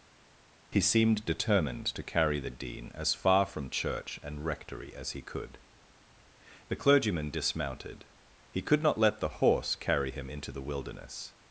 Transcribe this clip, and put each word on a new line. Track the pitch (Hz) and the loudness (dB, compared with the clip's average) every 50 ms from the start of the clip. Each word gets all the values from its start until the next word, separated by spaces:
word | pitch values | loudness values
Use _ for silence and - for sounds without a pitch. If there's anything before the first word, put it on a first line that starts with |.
| _ _ _ _ - _ - _ - _ _ _ _ - - | _ _ _ _ -20 _ -20 _ -20 _ _ _ _ 0 0
He | 101 | 2
seemed | 90 - - 113 113 110 110 104 - | 2 4 4 6 6 6 4 4 2
determined | - 78 - - - 104 95 78 69 60 58 110 - - | -2 -2 0 2 4 4 4 4 2 -2 -4 -6 -6 -6
to | - | -6
carry | 76 - - 87 80 76 76 71 | -10 0 2 4 4 4 2 0
the | 65 65 | -2 -6
dean | 62 - 67 62 58 57 60 - - | -6 -6 -8 -8 -8 -10 -10 -12 -8
as | 80 80 - - | -6 -4 -4 -4
far | - - 95 92 98 98 | 2 4 6 6 6 4
from | - - 82 69 64 | 2 -2 -6 -6 -4
church | - - - 78 65 57 - - - - - | -4 -2 -2 -2 -2 -2 -6 -8 -12 -10 -10
and | 73 73 73 76 | -8 -8 -4 -2
rectory | 80 76 - - - - 58 60 - - | -2 -4 -4 -6 -12 -10 -10 -10 -10 -10
as | 69 65 - | -10 -8 -8
he | - 67 | -8 -8
could. | 65 - - 65 53 - - - - _ _ - - _ _ _ - _ - - - - _ _ - - - - - | -10 -8 -8 -8 -8 -8 -12 -20 -20 _ _ -20 -20 _ _ _ -20 _ -20 -20 -20 -20 _ _ -20 -20 -20 -20 -6
"The | - 95 | -6 -6
clergyman | - - 139 143 139 110 110 90 80 76 76 | 2 4 6 6 6 4 2 0 0 -2 -2
dismounted. | 78 78 - - - 82 73 67 65 64 - - - - - - - - _ _ - _ - - | -4 -2 -4 -2 -2 -2 -2 -4 -4 -6 -10 -12 -12 -12 -16 -20 -20 -20 _ _ -20 _ -20 -6
He | - - 87 | -6 -6 2
could | - 151 151 | 2 2 4
not | 156 151 - | 4 0 2
let | 101 110 107 104 - | 4 4 2 2 2
the | - - - - 139 | -4 -4 0 4 4
horse | 117 85 65 - - - | 4 4 4 0 -4 -6
carry | - - - 82 71 69 67 | -4 0 0 2 2 2 -2
him | 67 71 67 65 | -4 -6 -8 -6
into | 71 73 - - | -8 -8 -8 -8
the | - 69 | -8 -8
wilderness. | 67 71 71 69 65 - 53 50 50 - - - - - - _ _ _ | -6 -4 -4 -4 -4 -6 -10 -12 -12 -12 -12 -12 -14 -14 -16 _ _ _